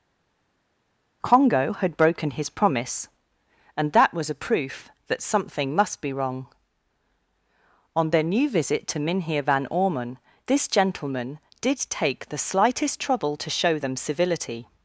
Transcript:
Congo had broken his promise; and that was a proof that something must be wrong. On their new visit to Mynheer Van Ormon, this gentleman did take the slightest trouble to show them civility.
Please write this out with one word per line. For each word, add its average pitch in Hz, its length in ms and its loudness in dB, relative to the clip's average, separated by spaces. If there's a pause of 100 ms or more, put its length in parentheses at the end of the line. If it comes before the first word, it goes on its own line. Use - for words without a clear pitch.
(1200)
Congo 202 500 4
had 175 240 -2
broken 160 340 2
his 143 180 -6
promise; 131 580 -2 (720)
and 151 160 -2
that 240 200 6
was 156 160 -4
a 147 60 -4
proof - 540 -4 (180)
that - 140 -4
something 143 540 -2
must 196 260 0
be 139 120 -4
wrong. 131 340 -4 (1500)
On 160 160 2
their 156 120 4
new 220 260 2
visit 156 400 0
to - 100 -4
Mynheer 160 440 -2
Van 135 280 2
Ormon, 143 460 -2 (300)
this 277 200 2
gentleman 143 720 -2 (220)
did 262 280 -2
take - 400 -4
the 147 80 -8
slightest 240 640 0
trouble 147 380 -2
to - 120 -8
show 160 300 0
them 131 180 -4
civility. 147 720 -2 (180)